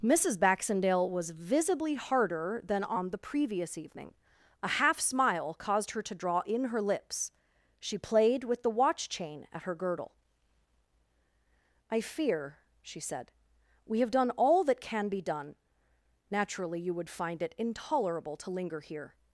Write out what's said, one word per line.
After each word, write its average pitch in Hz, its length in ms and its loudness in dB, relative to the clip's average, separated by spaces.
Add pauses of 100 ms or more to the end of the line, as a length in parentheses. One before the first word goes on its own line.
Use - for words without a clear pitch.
Missus 285 320 4
Baxendale 185 720 4
was 180 220 -4
visibly 294 640 0
harder 208 720 0
than 196 180 0
on 185 280 -2
the 202 80 -8
previous 214 580 -2
evening. 151 360 -14 (500)
A 202 40 -2
half - 320 2
smile 185 540 2
caused 208 380 0
her 226 100 -4
to 202 140 -8
draw 180 300 0
in 240 200 0
her 226 160 -2
lips; - 500 -2 (480)
she - 200 -6
played 226 440 4
with 240 200 -2
the 226 80 2
watch 262 380 2
chain 151 440 -8
at 160 80 -10
her 180 140 -4
girdle. 170 400 -4 (1800)
'I 226 100 2
fear,' 160 560 -2 (240)
she - 180 -14
said, 131 320 -8 (540)
'we 220 140 0
have 240 100 4
done 254 280 4
all 330 260 6
that 254 160 2
can 208 300 -4
be 196 100 -2
done. 151 360 -6 (760)
Naturally 190 480 -2
you 175 140 -2
would 170 160 -6
find 170 320 -6
it 165 160 -4
intolerable 208 800 -2
to - 120 -12
linger 175 300 -6
here.' 151 360 -12 (180)